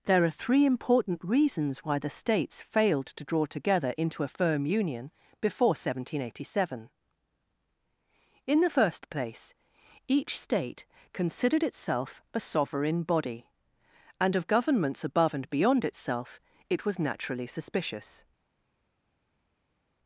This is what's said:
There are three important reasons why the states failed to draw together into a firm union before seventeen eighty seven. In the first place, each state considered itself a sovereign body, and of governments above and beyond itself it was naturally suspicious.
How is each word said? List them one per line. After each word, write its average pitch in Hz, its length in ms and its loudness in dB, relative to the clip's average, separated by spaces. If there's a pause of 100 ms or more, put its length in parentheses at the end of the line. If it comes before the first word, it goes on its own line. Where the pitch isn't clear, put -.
There 185 180 6
are 165 100 2
three 277 320 4
important 247 580 2
reasons 175 640 0
why 147 140 0
the 143 100 -4
states - 540 -2
failed 190 420 0
to - 180 -14
draw 156 220 0
together 151 540 -2
into 160 240 -2
a 165 280 -2
firm 143 140 0
union 151 460 -2 (300)
before 214 340 2
seventeen 131 480 -4
eighty - 320 -8
seven. 143 340 -4 (1600)
In 302 140 6
the 349 100 4
first - 400 0
place, 123 460 -8 (520)
each - 320 0
state - 480 -4 (260)
considered 247 520 0
itself - 580 -4 (100)
a 240 60 -4
sovereign 156 680 0
body, 139 460 -2 (680)
and 185 160 2
of 175 100 0
governments 220 560 2
above 160 300 2
and 135 160 -6
beyond 214 340 2
itself - 580 -6 (280)
it - 160 -2
was 202 140 -2
naturally 127 480 -4
suspicious. - 800 -8 (1800)